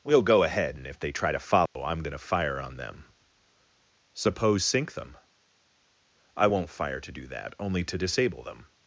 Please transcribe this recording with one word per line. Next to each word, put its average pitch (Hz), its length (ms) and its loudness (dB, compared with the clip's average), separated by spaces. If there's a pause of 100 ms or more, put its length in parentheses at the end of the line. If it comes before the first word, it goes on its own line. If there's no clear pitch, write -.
"We'll 143 200 6
go 104 200 6
ahead, 78 320 0
and 67 120 -12
if 67 100 -12
they 73 140 -4
try 78 200 -2
to 71 80 -2
follow 85 440 2
I'm 80 180 -2
going 73 160 -6
to - 100 -14
fire 73 320 0
on 65 180 -10
them." 62 280 -12 (1080)
"Suppose 104 520 2
sink 139 300 0
them?" 65 240 -12 (1200)
"I 104 100 4
won't 95 240 2
fire 69 300 -6
to 71 120 -14
do 65 140 -12
that; 60 320 -12
only 92 280 -2
to 92 120 -6
disable 90 460 -2
them. 58 240 -14 (180)